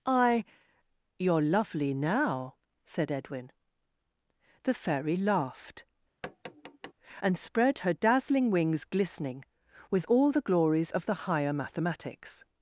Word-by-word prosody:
"I... 245 -4 +4 0.7
you're 175 -4 +2
lovely 155 -4 0
now," 140 - -1 0.3
said 155 -3 -3
Edwin. 135 -2 -7 1.1
The 260 - +1
Fairy 155 - -2
laughed, 195 +1 -2 1.4
and 190 -3 +2
spread 245 +9 +2
her 180 -2 +1
dazzling 255 - +3
wings 160 -4 +1
glistening 150 -9 -3 0.5
with 190 -5 0
all 270 +5 +5
the 300 0 +1
glories 165 -5 +2
of 185 -2 -3
the 215 -3 -3
higher 150 -5 0
mathematics. 160 +4 -6
175 Hz, 110 wpm, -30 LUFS, 150-225 Hz, 1.4 s, all